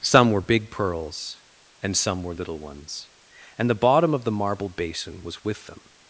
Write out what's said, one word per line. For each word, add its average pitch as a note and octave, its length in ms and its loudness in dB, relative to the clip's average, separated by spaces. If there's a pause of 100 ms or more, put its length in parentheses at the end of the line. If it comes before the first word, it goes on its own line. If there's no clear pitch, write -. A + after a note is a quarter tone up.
Some B2 280 6
were G2+ 100 2
big G#2+ 320 0
pearls E2+ 680 -6 (400)
and G2 140 -4
some F#2 280 -2
were F2 100 -6
little E2 280 -8
ones, D2 500 -14 (480)
and A#2 100 2
the A2 140 2
bottom D3+ 320 6
of A#2+ 120 -2
the A2+ 60 0
marble G2+ 380 -2
basin F2 540 -8
was E2+ 200 -12
with - 240 -6
them. - 240 -20 (200)